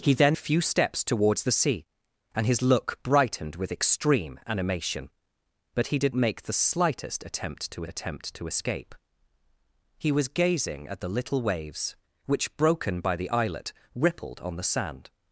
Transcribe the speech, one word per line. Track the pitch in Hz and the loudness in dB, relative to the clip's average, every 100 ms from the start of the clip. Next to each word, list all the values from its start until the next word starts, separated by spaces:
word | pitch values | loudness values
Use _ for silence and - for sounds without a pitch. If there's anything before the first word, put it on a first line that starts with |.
He | 147 | 4
then | 131 143 | 6 6
a | |
few | 156 - 156 | 4 2 0
steps | - - 135 - | 2 2 0 -2
towards | - 113 104 101 | -2 4 4 4
the | 131 | 0
sea, | - 151 98 - _ _ _ _ | 2 2 0 -6 _ _ _ _
and | - 113 | -2 0
his | 120 | 2
look | 127 123 - - | 4 4 2 -8
brightened | 120 143 131 - 78 | 2 4 4 -2 -8
with | 80 92 | -4 -6
extreme | 87 - - 147 131 78 65 - | -2 -2 0 2 2 0 -12 -4
animation, | 107 92 90 - 76 69 _ _ _ _ _ _ | -2 0 -2 -4 -6 -8 _ _ _ _ _ _
but | - - | -4 0
he | 143 | 0
did | 135 | 2
make | 123 117 - | 2 0 -2
the | - | -6
slightest | - - 170 170 - - - | -2 -2 2 0 0 -8 -10
attempt | - - 82 - - | -8 -6 -6 -8 -10
to | - 82 | -8 -8
attempt | - 90 78 - - | -6 -8 -8 -10 -10
to | 82 | -6
escape. | - - 87 - - _ _ _ _ _ _ _ _ _ _ | -6 -4 -6 -8 -18 _ _ _ _ _ _ _ _ _ _
He | 156 | 0
was | 143 135 | 2 0
gazing | - 175 170 - 71 71 | 2 2 2 -2 -6 -8
at | 98 | -6
the | 90 | -2
little | 110 - 135 | -2 0 0
waves, | 113 87 78 - - - _ _ | 0 -2 -6 -8 -10 -10 _ _
which | - 139 - - | -2 -2 -2 2
broken | 156 165 - 90 | 2 2 0 -2
by | 92 87 | -2 -2
the | 90 | 0
islet | 120 110 80 - - _ | 0 0 -2 -8 -16 _
rippled | 123 160 - 65 64 | 0 0 0 -12 -8
on | 90 85 | -6 -4
the | |
sand. | 90 131 92 71 - _ _ | -4 -2 -4 -6 -16 _ _